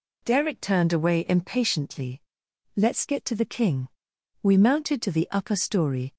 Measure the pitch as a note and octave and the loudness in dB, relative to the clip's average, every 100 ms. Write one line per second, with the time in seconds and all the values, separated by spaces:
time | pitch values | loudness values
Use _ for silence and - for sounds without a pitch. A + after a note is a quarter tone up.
0 | _ _ - C4 D#4 - - F#3 E3+ E3+ | _ _ 0 0 0 -6 0 2 2 2
1 | E3 E3+ - F3+ F3 B3+ A#3 - C#3+ - | 0 0 2 0 0 -2 -2 -4 -6 -8
2 | B2+ B2+ _ _ _ _ _ - A3 - | -10 -10 _ _ _ _ _ 0 0 0
3 | - C#4+ - G#3+ A#3 - A3 C3+ B2+ _ | -4 -4 -4 -4 -4 0 0 0 -6 _
4 | _ _ _ _ G3 G3 A3 D4 D4 C#4 | _ _ _ _ 4 6 6 4 -2 -4
5 | - D#3+ - G3 - G3+ - G3 D3+ B2+ | -2 -2 -2 -4 -2 -4 -2 0 0 -2
6 | B2+ | -6